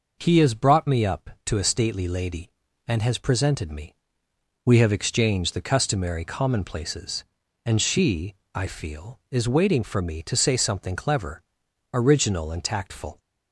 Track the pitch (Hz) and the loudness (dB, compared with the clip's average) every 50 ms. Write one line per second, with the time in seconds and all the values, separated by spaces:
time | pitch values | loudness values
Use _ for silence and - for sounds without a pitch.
0 | _ _ _ _ - 170 175 165 156 135 110 110 - 135 147 160 - 147 135 120 | _ _ _ _ 2 4 6 6 6 4 2 2 4 4 4 6 4 2 2 2
1 | 110 98 87 - _ - - _ _ - 113 101 92 - - - 113 110 104 98 | 2 0 -2 -4 _ -20 -20 _ _ -2 -2 0 0 0 0 0 -2 -2 -2 -4
2 | 90 87 87 90 90 92 82 82 85 _ _ _ _ _ _ _ _ - 117 113 | -4 -4 -4 -4 -4 -4 -6 -8 -12 _ _ _ _ _ _ _ _ -4 -2 0
3 | 104 123 117 - - - 131 113 143 147 143 - 101 78 76 76 76 - _ _ | 0 0 -2 -2 0 0 0 2 2 0 0 0 -4 -8 -8 -12 -12 -14 _ _
4 | _ _ _ _ _ _ _ _ _ _ _ _ _ 123 120 117 120 107 104 95 | _ _ _ _ _ _ _ _ _ _ _ _ _ 6 6 8 6 4 2 0
5 | - - - - 113 110 101 92 87 - - - - - 135 131 - - - 98 | -2 -2 0 0 2 2 0 0 -2 -4 -6 -6 -2 0 0 0 0 0 -2 -2
6 | 92 87 85 82 85 - - - 135 131 127 104 87 - - 85 78 - - - | -2 -4 -4 -6 -8 -8 -4 -2 -2 0 0 -2 -2 -4 -8 -10 -8 -8 -10 -10
7 | 80 - - - - _ _ _ _ _ _ _ _ 117 113 107 - - - 185 | -10 -10 -10 -10 -10 _ _ _ _ _ _ _ _ 0 0 2 2 0 2 2
8 | 190 139 92 78 85 101 - _ _ _ _ 98 95 92 - - - 80 76 76 | 2 2 0 -2 -6 -10 -12 _ _ _ _ -8 -6 -6 -8 -10 -10 -10 -10 -12
9 | 87 110 127 _ _ _ 131 123 110 120 123 156 190 208 175 123 104 - - 104 | -14 -16 -18 _ _ _ -4 -2 -2 2 2 2 2 4 2 0 0 -2 -4 -4
10 | 90 85 78 80 - - 123 - - 147 127 123 - - 104 98 - 92 92 - | -4 -2 -6 -8 -6 -4 -2 0 0 0 0 0 0 -2 -2 -4 -6 -8 -8 -4
11 | - - 151 131 95 76 82 - _ _ _ _ _ _ _ _ _ _ - 123 | -2 -2 -2 -2 -2 -6 -12 -14 _ _ _ _ _ _ _ _ _ _ -2 2
12 | 117 135 151 135 - 113 98 85 78 78 80 87 - - 113 101 95 _ - - | 4 6 6 6 4 0 0 -2 -2 -4 -6 -6 -4 -4 -4 -4 -6 _ -12 -12
13 | - 76 - _ _ _ _ _ _ _ | -12 -12 -14 _ _ _ _ _ _ _